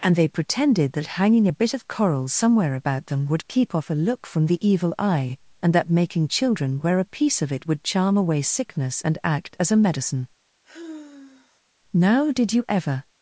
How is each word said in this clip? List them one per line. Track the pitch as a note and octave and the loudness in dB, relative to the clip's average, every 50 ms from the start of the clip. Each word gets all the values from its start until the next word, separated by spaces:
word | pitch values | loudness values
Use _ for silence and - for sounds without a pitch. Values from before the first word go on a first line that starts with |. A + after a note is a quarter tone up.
| - | 4
And | F#3 F3 | 2 4
they | F3 E3 | 4 2
pretended | D3+ - - D#3 - - A#3+ C#4+ D4 A#3+ F3+ D3 C3+ - | 0 0 -4 -4 -4 -2 0 2 2 2 2 0 0 -2
that | D3 D#3 - - | -4 -6 -6 -2
hanging | F3 F#3+ G#3 A3+ A#3 G#3+ | 0 2 4 4 4 4
a | F#3 | 2
bit | D#3+ _ A#3 A#3 - | 2 _ -2 -2 -2
of | B3 - | -6 -8
coral | - - - G#3+ F#3 D3 C3 C3 | -10 -4 0 0 0 2 0 -2
somewhere | C3+ - - A3+ A#3 A#3+ A3+ F3+ C#3+ C3+ | -4 -2 0 2 2 4 4 2 0 -2
about | C3 _ C#3+ C3+ C3+ D#3 | -2 _ -2 -4 -4 -4
them | - C#3+ C#3 C#3+ | -4 -4 -2 0
would | C#3 D#3 D#3+ - - | 0 -2 -4 -4 -2
keep | - B3+ B3 - - | -2 -2 0 0 -2
off | E3 - - | -4 -4 -2
a | D#3+ | -2
look | D3 D#3+ G#3+ B3+ - - | 0 0 -2 -2 -4 -8
from | - - D#3+ D#3 | -6 0 0 2
"the | D#3 F3 - | 2 2 2
evil | - G3+ G3 E3+ F3 E3+ - | 2 2 2 2 0 -2 -2
eye," | - G#3 G#3 F3 C#3+ C3 B2+ C3 _ - - - _ | -2 -2 0 0 0 -2 -4 -6 _ -14 -20 -12 _
and | - E3+ E3+ | 0 2 4
that | F3 - E3 | 2 2 2
making | E3+ E3+ F3 E3+ - E3+ D#3+ D3 | 2 2 2 0 0 -2 -2 0
children | - - C4 B3+ A3+ - C#3+ C3 C3+ C#3 | 0 -2 0 0 0 0 -2 -2 -2 -2
wear | D3+ E3+ F3+ F#3 | 0 0 0 0
a | F#3+ _ | -2 _
piece | - - D4 D4 - - | -2 -2 -2 0 0 -2
of | D#3 C#3 | -2 -4
it | C#3+ B2+ - | -4 -6 -2
would | D#3+ D#3 D3 | -4 -4 -4
charm | - - - F#3+ F#3 G3 G3 | -4 -4 -2 0 0 2 2
away | G3+ F#3+ E3 D#3 D3 | 2 2 2 0 0
sickness | C#3+ - - - B3+ - - - C3+ C3 - - | -2 -2 -4 -4 -6 -6 -4 -4 -4 -4 -6 -4
and | - D#3 D#3+ - - | -2 -2 -2 0 -2
act | F3 D3+ C#3+ - - - - | -2 -2 -2 -4 -10 -6 -4
as | F3+ - | -2 2
a | A3 A3 | 4 4
medicine. | G#3 F#3 D3 C3+ C3 - C3+ C3 B2+ - _ _ _ _ _ _ _ _ - E4 E4+ D#4+ D#4 D4+ D4 D4 C#4+ C#4 C4+ C4+ C4+ C4 _ _ _ _ _ _ _ _ _ _ - | 4 2 2 -2 -4 -4 -4 -6 -6 -8 _ _ _ _ _ _ _ _ -20 -18 -16 -14 -14 -16 -16 -20 -20 -20 -20 -20 -20 _ _ _ _ _ _ _ _ _ _ _ 0
Now | E3+ F3 F#3+ A3+ C4+ D4 D#4 | 2 2 4 4 2 2 0
did | B3+ - A#3+ G3+ | 0 0 0 0
you | A3 A#3+ A#3+ | 0 -2 0
ever! | - G#3 F#3 - D3 C3+ C3+ - _ _ _ | 0 -2 -2 -2 -2 -4 -4 -6 _ _ _